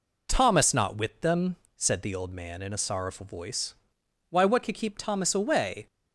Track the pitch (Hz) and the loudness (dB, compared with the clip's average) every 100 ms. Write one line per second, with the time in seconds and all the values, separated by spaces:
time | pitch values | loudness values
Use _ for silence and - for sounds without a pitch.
0 | _ _ - - 262 175 - 127 98 104 | _ _ 0 4 6 6 4 2 0 -2
1 | 110 _ 160 175 180 175 _ _ - 98 | -6 _ 0 2 0 -4 _ _ -2 0
2 | 104 92 92 92 85 87 98 101 - 98 | -2 -4 -6 -8 -10 -8 -6 -6 -4 -2
3 | 92 - 101 90 90 - - - _ _ | -4 -8 -12 -10 -8 -6 -8 -10 _ _
4 | _ _ _ 175 196 240 - 208 220 - | _ _ _ 2 4 2 -2 -4 -6 -4
5 | - 196 175 190 220 285 101 92 - _ | -4 0 0 0 2 0 0 -6 -14 _
6 | _ | _